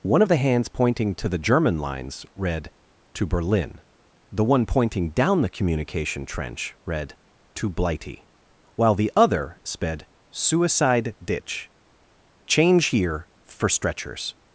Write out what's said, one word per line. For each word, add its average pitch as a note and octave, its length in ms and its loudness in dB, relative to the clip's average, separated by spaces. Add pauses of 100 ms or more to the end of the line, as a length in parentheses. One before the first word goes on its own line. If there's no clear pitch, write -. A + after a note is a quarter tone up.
One B2 200 4
of G#3 80 4
the F3 80 4
hands B2+ 320 2
pointing A#2+ 480 0
to G#2+ 120 -4
the F2 100 -2
German A2 400 2
lines C#2 460 -8 (120)
read, E2+ 340 -4 (440)
'To G2 120 -2
Berlin,' F2 540 -2 (500)
the G#2 140 0
one B2 200 4
pointing G#2 460 0
down D3+ 320 2
the F#2+ 60 0
communication D#2 760 -2
trench - 600 -8
read, D2+ 300 -6 (420)
'To A2 120 -4
Blighty,' E2 560 -4 (520)
while A2+ 180 4
the G#2 220 2
other A2 480 2
sped, - 420 -6 (220)
'Suicide C3 960 0
Ditch, - 480 -6 (760)
Change F3 420 4
Here E2+ 420 0 (160)
for - 240 -2
Stretchers.' - 680 -4 (180)